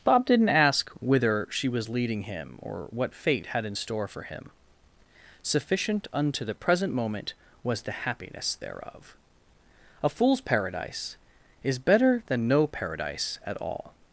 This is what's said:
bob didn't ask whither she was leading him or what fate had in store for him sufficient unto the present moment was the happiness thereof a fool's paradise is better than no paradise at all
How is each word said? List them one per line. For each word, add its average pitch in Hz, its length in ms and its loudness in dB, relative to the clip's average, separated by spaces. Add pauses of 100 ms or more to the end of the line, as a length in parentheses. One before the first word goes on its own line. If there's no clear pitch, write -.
bob 254 220 6
didn't 226 240 6
ask 147 400 4 (100)
whither 120 500 2
she - 200 -2
was 117 200 -2
leading 113 340 -2
him 80 360 -8
or 95 300 -8
what 123 240 -4
fate 120 400 -2
had 117 120 -2
in 101 100 -8
store 107 340 -6
for - 160 -12
him - 280 -12 (880)
sufficient 190 720 -2
unto 143 320 -2
the 104 100 -4
present 180 380 0
moment 110 400 -4 (300)
was 120 200 -2
the - 100 -8
happiness - 680 -8
thereof - 540 -12 (880)
a 147 80 2
fool's 262 320 2
paradise 92 760 -4 (460)
is 127 160 -2
better 233 500 4
than 117 200 0
no 147 180 4
paradise 80 800 -6
at 101 120 -6
all - 360 -8 (180)